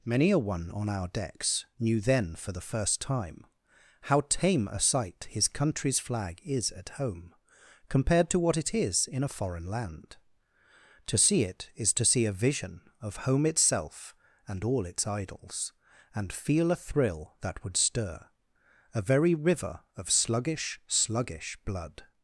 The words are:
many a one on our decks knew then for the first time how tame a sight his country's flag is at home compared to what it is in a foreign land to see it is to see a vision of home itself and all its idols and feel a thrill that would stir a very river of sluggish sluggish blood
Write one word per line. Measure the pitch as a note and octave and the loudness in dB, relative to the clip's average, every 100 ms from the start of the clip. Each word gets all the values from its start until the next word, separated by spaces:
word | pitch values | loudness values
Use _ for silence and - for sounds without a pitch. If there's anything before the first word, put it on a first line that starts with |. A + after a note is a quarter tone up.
many | A#2 B2 E3+ | 0 2 4
a | F#3+ | 4
one | G2+ F2+ E2+ | 2 -4 -4
on | G#2 G#2 | -4 -2
our | G2+ F2+ | -2 -4
decks | A#2 E2+ - - - - _ | -6 -8 -6 -4 -4 -6 _
knew | A2+ A2+ | 0 2
then | G#2 C3 F2 E2 | 4 2 0 -6
for | - | -8
the | F2+ | -10
first | - A2+ G2+ - | -6 -2 -2 -2
time | - C3+ E2+ - - _ _ _ - _ | -2 -2 -2 -12 -20 _ _ _ -20 _
how | - C#3+ C#3+ | 2 2 4
tame | - F3+ E3+ G2 | 2 4 4 0
a | G2+ | 0
sight | - C3+ F#2+ - - | 2 2 -2 -8 -8
his | G#2+ - | -2 -2
country's | - D3 - C#3 B2+ | 2 0 2 0 0
flag | - A#2 F#2+ E2+ | -2 -4 -4 -8
is | E3+ C3+ - | -4 -2 -2
at | F#2+ - - | -6 -14 -4
home | C3+ E2+ F2 _ _ - - - _ | -4 -4 -12 _ _ -20 -20 -20 _
compared | C3+ - E3+ E3+ | 2 6 4 4
to | F3+ | 4
what | E3+ E3 | 2 2
it | - | 0
is | A3+ C3+ G2 - | 0 0 0 0
in | C3 | -2
a | C#3+ | -4
foreign | - G2 E2+ E2+ | -4 -6 -4 -4
land | A2+ G2+ D#2 - - _ _ _ _ _ - - - - | -4 -6 -10 -16 -20 _ _ _ _ _ -20 -20 -18 -2
to | A2 | 2
see | - G3+ | 4 4
it | F#2+ - - - | 2 -4 -16 -4
is | A2+ | -2
to | - A#2 | 2 2
see | B2+ | 4
a | A2 | 2
vision | F#2+ B2 D3 F2+ F2 - _ | 2 0 0 -8 -12 -20 _
of | G#2 - - | -10 -4 0
home | C3+ D#3 | 2 2
itself | D#3 - A2 D#2 - - _ _ _ - | 4 2 2 -2 -12 -20 _ _ _ -8
and | F#2+ | -4
all | G#2+ C3+ F2 | 0 0 0
its | - G#2+ | -4 -2
idols | G#2 F#2 - - - - _ _ - _ A2 | -4 -6 -12 -12 -8 -8 _ _ -20 _ -6
and | F#2+ | -6
feel | - - D3+ E3+ | -6 0 2 2
a | F3 | 0
thrill | - C#3+ A#2 D#2+ D#2 _ | 0 0 2 0 -12 _
that | G2 - | -8 -6
would | G2+ F2+ | -4 0
stir | - B2 G2+ D#2 - _ _ _ _ _ _ | 0 0 -4 -8 -18 _ _ _ _ _ _
a | A#2 | -4
very | F#2+ C3+ E3+ | 2 4 4
river | D#3+ D#3+ E3+ F2 D#2 _ - | 4 2 0 -2 -10 _ -12
of | F#2 | 0
sluggish | - - A2+ B2 D#3+ - - _ | 2 2 0 0 -4 -6 -8 _
sluggish | - - A2+ A#2+ D#2 - - - | 0 0 0 -2 -8 -12 -8 -6
blood | F#2+ D#2+ - - _ | -6 -6 -14 -20 _